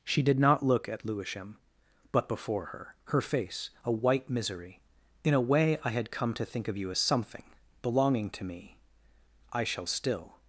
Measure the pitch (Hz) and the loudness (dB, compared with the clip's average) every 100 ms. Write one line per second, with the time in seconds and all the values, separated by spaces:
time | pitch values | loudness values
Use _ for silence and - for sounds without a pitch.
0 | - - 135 135 143 147 135 120 - 110 | -2 2 4 6 6 6 6 2 2 -6
1 | 110 104 95 101 98 107 _ _ _ _ | -4 -4 -6 -8 -12 -16 _ _ _ _
2 | _ 127 - 110 - 101 - - - - | _ 0 0 -6 -2 -4 -4 -12 -14 -18
3 | - 143 - 139 92 - - _ 120 110 | -2 0 2 -2 -2 -8 -12 _ -4 0
4 | 123 135 - 123 104 90 87 - _ _ | 2 2 0 -4 -4 -8 -12 -18 _ _
5 | _ _ 156 139 123 147 160 156 123 113 | _ _ 2 2 4 4 4 2 0 -2
6 | 113 - 117 113 113 123 110 98 92 92 | -4 -2 -2 -2 -4 -4 -4 -4 -4 -2
7 | - 131 107 - - - _ _ 123 123 | 2 0 0 -12 -18 -20 _ _ 0 2
8 | 135 123 104 - 92 87 98 - _ _ | 4 2 0 -6 -10 -10 -16 -20 _ _
9 | _ - _ _ _ 120 117 - 90 - | _ -20 _ _ _ -4 -2 -4 -6 -4
10 | 139 98 78 - | -2 -4 -6 -20